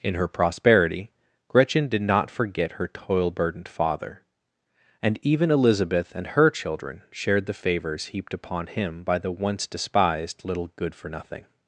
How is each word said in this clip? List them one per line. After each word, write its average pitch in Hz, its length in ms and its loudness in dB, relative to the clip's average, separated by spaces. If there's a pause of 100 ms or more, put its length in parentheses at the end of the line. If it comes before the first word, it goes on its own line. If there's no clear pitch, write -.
In 101 140 -2
her 87 120 0
prosperity, 87 840 4 (360)
Gretchen 135 400 4
did 110 140 0
not 101 300 2
forget 92 420 -2
her 90 140 -6
toil 90 420 -2
burdened 85 380 -4
father, - 560 -4 (760)
and 107 200 0
even 151 300 2
Elizabeth 101 640 2
and 90 120 -8
her 156 220 4
children 78 640 -8
shared 101 340 0
the - 80 -6
favors 82 540 -4
heaped - 260 -8
upon 87 340 -6
him 87 360 -6
by 90 160 0
the 92 120 -4
once 98 360 -4
despised 82 760 -2
little 87 300 -6
Good 85 200 -6
for - 140 -14
Nothing. 78 380 -12 (220)